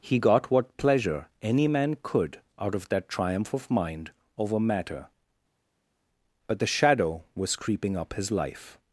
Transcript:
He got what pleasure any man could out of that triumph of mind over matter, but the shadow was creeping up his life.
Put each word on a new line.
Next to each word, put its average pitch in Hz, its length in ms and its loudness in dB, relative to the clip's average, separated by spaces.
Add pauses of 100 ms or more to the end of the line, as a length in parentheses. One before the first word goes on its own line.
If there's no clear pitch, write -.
He 127 140 0
got 120 340 4
what 127 280 2
pleasure 110 500 0 (140)
any 131 260 2
man 147 340 0
could - 380 -2 (180)
out 101 160 -2
of 95 140 -6
that 98 220 -2
triumph 95 440 -2
of 135 160 -8
mind 82 420 -2 (260)
over 107 200 -2
matter, 101 520 -2 (1400)
but 107 140 -2
the 110 80 0
shadow 95 560 2 (120)
was 95 200 -2
creeping 101 440 -2
up 82 180 -6
his 98 140 -6
life. 80 500 -4 (140)